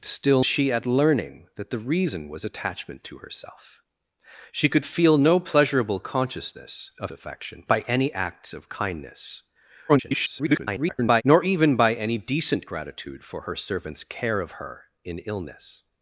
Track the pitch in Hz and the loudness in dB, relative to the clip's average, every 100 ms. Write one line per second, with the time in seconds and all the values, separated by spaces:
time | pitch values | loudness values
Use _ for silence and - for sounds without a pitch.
0 | - - 139 135 127 - 139 120 123 127 | -4 0 4 4 4 2 0 0 2 4
1 | 151 135 71 69 85 - 98 117 117 175 | 4 2 -2 -12 -18 -12 -6 -6 -2 -2
2 | 180 90 73 78 107 - 95 87 - 67 | 0 -4 -8 -8 -8 -6 -8 -8 -12 -14
3 | - 69 - - - - - _ _ _ | -14 -16 -16 -16 -16 -20 -20 _ _ _
4 | _ _ - - - - 147 156 - - | _ _ -20 -20 -12 0 2 2 0 4
5 | 165 151 147 180 180 147 147 139 107 95 | 4 6 6 4 4 2 4 2 0 -2
6 | - 135 127 85 - - - - - _ | -2 -2 -2 -4 -10 -12 -10 -8 -8 _
7 | - - 78 69 - - - 110 - 123 | -12 -10 -12 -12 -14 -16 -2 -2 2 0
8 | 135 95 90 - - 78 - - 101 82 | 0 -2 -6 -6 -10 -10 -14 -6 -4 -4
9 | 67 - - - _ _ _ - - 143 | -12 -12 -12 -12 _ _ _ -20 4 4
10 | - - - - 139 151 127 98 160 - | 4 -4 -4 -4 0 0 0 -2 -2 0
11 | 117 117 131 165 185 185 156 120 113 113 | 4 4 8 6 6 4 4 6 4 2
12 | 107 117 - 143 - 101 - 85 73 - | -2 -2 -2 -2 0 -4 -4 -8 -8 -12
13 | - 67 - 85 - 87 - 92 80 76 | -12 -14 -12 -10 -8 -8 -4 -6 -4 -8
14 | - - 117 104 85 - 73 - _ _ | -10 -6 -4 -2 -4 -10 -14 -14 _ _
15 | 92 85 107 104 76 - - - _ _ | -10 -10 -6 -6 -8 -12 -18 -18 _ _